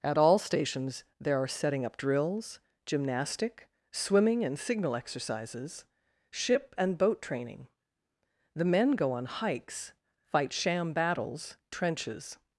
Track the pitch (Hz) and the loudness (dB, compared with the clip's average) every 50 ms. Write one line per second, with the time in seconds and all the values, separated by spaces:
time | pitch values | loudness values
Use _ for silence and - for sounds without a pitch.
0 | - 143 147 156 151 160 185 208 - - - - 143 - - 135 131 135 127 - | -2 2 4 6 8 8 8 6 4 0 0 0 0 -2 -2 -4 -4 -4 -6 -8
1 | - _ _ _ - 143 143 135 131 131 - - - 147 143 135 123 113 - - | -14 _ _ _ -2 0 0 0 0 -2 -2 -2 0 0 0 0 -2 -4 -4 -2
2 | 135 139 139 143 147 165 196 220 220 - - - _ _ _ _ _ - 156 143 | 0 2 2 2 2 0 -2 -4 -6 -10 -16 -18 _ _ _ _ _ -2 -2 0
3 | 139 135 127 123 143 - - - 220 233 - - - _ _ _ _ _ - - | 0 0 0 -2 -2 -4 -2 -4 -4 -4 -4 -10 -20 _ _ _ _ _ -8 -8
4 | - - 196 202 208 220 233 240 220 131 139 143 - - 240 214 180 147 120 120 | 0 4 6 6 6 6 4 2 0 -2 -2 -4 -2 -2 -2 0 0 0 -2 -2
5 | - - - 127 - - 113 110 113 - - 120 131 165 - - - _ _ _ | -6 -8 -10 -8 -6 -4 -6 -6 -6 -8 -10 -10 -10 -10 -12 -16 -18 _ _ _
6 | _ _ _ _ _ _ - - - - 254 277 - - - - 185 190 185 156 | _ _ _ _ _ _ -8 -6 2 2 2 2 2 -6 -4 -2 0 0 2 2
7 | 185 208 214 - - - 143 123 123 117 - - 123 - _ _ _ _ _ _ | 2 2 2 0 -6 -8 -8 -6 -6 -10 -12 -14 -18 -20 _ _ _ _ _ _
8 | _ _ _ _ _ _ _ _ _ _ _ 156 170 180 175 190 240 277 277 - | _ _ _ _ _ _ _ _ _ _ _ 0 2 4 4 6 6 4 4 2
9 | 151 135 127 120 127 131 - - 226 208 143 120 - - - - - - _ _ | 2 0 0 -2 -4 -6 -6 -4 -2 -2 -2 -4 -6 -12 -14 -12 -14 -14 _ _
10 | _ _ _ _ _ _ - 151 147 - - - - 185 175 175 170 165 151 160 | _ _ _ _ _ _ 2 2 2 2 -2 -2 0 0 0 0 -2 0 0 0
11 | 165 170 175 - 110 107 - 156 - - - _ _ _ - - 180 175 160 - | 2 2 0 0 -2 -4 -6 -10 -12 -14 -18 _ _ _ -6 -2 0 0 0 -2
12 | - 120 - - - - - _ _ _ _ | -4 -8 -8 -10 -12 -14 -16 _ _ _ _